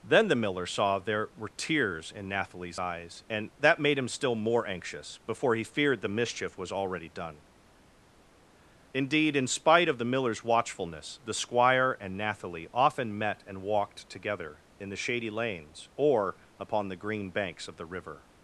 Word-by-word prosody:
Then 220 Hz, -, +6 dB
the -, -, +6 dB
miller 95 Hz, -6 st, -2 dB
saw 100 Hz, +2 st, +2 dB
there 105 Hz, +2 st, -2 dB
were -, -, -10 dB
tears 80 Hz, 0 st, 0 dB
in 105 Hz, -3 st, -11 dB
Nathalie's 90 Hz, -3 st, -5 dB
eyes, 85 Hz, -1 st, -7 dB
and 110 Hz, -1 st, -3 dB
that 150 Hz, +3 st, +7 dB
made 145 Hz, -1 st, +4 dB
him 125 Hz, -4 st, -2 dB
still 120 Hz, -, 0 dB
more 115 Hz, +2 st, +1 dB
anxious, 95 Hz, -4 st, -8 dB
before 115 Hz, -, +1 dB
he 110 Hz, -, -2 dB
feared 145 Hz, +4 st, +2 dB
the -, -, -2 dB
mischief 115 Hz, +3 st, -3 dB
was -, -, -8 dB
already 95 Hz, -4 st, -4 dB
done. 80 Hz, -2 st, -11 dB, 1.5 s
Indeed, 150 Hz, +3 st, +3 dB
in 130 Hz, -3 st, +2 dB
spite 165 Hz, +6 st, +7 dB
of 150 Hz, -6 st, +1 dB
the 120 Hz, -, -3 dB
miller's 120 Hz, -3 st, 0 dB
watchfulness, 115 Hz, -9 st, -1 dB
the -, -, -5 dB
Squire 130 Hz, +1 st, +4 dB
and 95 Hz, -2 st, -9 dB
Nathalie 100 Hz, -5 st, -5 dB
often 110 Hz, -8 st, +2 dB
met 105 Hz, -1 st, -2 dB
and 95 Hz, -2 st, -12 dB
walked 100 Hz, +1 st, -2 dB
together -, -, -7 dB
in 100 Hz, 0 st, -11 dB
the 100 Hz, -, -8 dB
shady 115 Hz, +2 st, -2 dB
lanes 105 Hz, -9 st, -6 dB
or -, -, +3 dB, 0.2 s
upon 105 Hz, -2 st, -3 dB
the 95 Hz, -, -8 dB
green 105 Hz, 0 st, -5 dB
banks 90 Hz, -3 st, -4 dB
of -, -, -15 dB
the -, -, -11 dB
river. -, -, -12 dB
105 Hz, 170 wpm, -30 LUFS, 95-120 Hz, 1.5 s, that